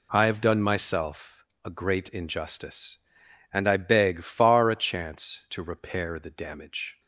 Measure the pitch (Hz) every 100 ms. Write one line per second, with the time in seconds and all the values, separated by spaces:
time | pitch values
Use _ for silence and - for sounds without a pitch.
0 | _ 104 110 107 110 107 104 101 - 90
1 | 78 - - _ _ _ - 85 90 95
2 | 90 101 85 - 78 - - - - -
3 | _ _ _ - _ 98 101 98 90 110
4 | 98 85 - - 117 120 113 110 - 90
5 | 82 78 - - _ - 85 85 - 92
6 | 85 80 80 78 80 73 76 - - -